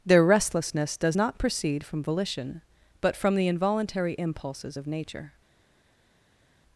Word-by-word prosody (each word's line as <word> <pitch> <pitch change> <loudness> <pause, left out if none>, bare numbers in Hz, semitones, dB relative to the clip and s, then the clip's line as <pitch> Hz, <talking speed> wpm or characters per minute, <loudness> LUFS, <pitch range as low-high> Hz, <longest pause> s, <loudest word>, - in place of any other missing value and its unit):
Their 180 -4 +8
restlessness 165 -6 +2
does 165 0 +1
not 210 +5 0
proceed 155 - -1
from 150 -3 -7
volition, 155 -3 -4 0.4
but 185 - +1
from 200 -1 +2
the 190 -1 +2
involuntary 190 -1 0
impulses 140 -4 -7
of 140 +1 -10
nature. 155 -1 -8
170 Hz, 125 wpm, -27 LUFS, 150-195 Hz, 0.4 s, Their